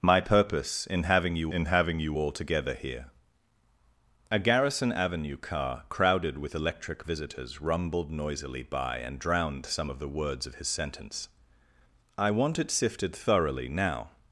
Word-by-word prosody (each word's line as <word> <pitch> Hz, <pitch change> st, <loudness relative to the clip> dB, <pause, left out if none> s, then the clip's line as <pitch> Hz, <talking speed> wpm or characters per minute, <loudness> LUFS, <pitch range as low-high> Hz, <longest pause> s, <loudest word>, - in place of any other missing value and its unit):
My 90 Hz, +1 st, +9 dB
purpose 105 Hz, +2 st, +3 dB
in 90 Hz, -3 st, 0 dB
having 90 Hz, 0 st, +4 dB
you 80 Hz, -1 st, -2 dB
in 85 Hz, 0 st, 0 dB
having 85 Hz, -1 st, +4 dB
you 75 Hz, -1 st, -2 dB
all 75 Hz, -1 st, 0 dB
together -, -, -1 dB
here" 65 Hz, -1 st, -8 dB, 1.2 s
A 110 Hz, -, +4 dB
Garrison 125 Hz, +3 st, +4 dB
avenue 85 Hz, -8 st, -1 dB
car 65 Hz, -1 st, -4 dB
crowded 95 Hz, -4 st, +3 dB
with 75 Hz, +2 st, -7 dB
Electric 80 Hz, 0 st, -4 dB
Visitors 75 Hz, -4 st, -7 dB
rumbled 85 Hz, 0 st, -1 dB
noisily 75 Hz, -4 st, -5 dB
by 65 Hz, -2 st, -3 dB
and 60 Hz, +3 st, -8 dB
drowned 80 Hz, -4 st, 0 dB
some 75 Hz, -3 st, -2 dB
of 70 Hz, -2 st, -9 dB
the 75 Hz, -, -6 dB
words 70 Hz, -3 st, -3 dB
of -, -, -13 dB
his -, -, -6 dB
sentence. -, -, -4 dB, 0.9 s
"I 105 Hz, +1 st, +3 dB
want 140 Hz, +10 st, +2 dB
it 160 Hz, -, 0 dB
sifted -, -, +1 dB
thoroughly 65 Hz, -1 st, +2 dB
now." 90 Hz, +5 st, -1 dB
80 Hz, 155 wpm, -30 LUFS, 70-90 Hz, 1.2 s, My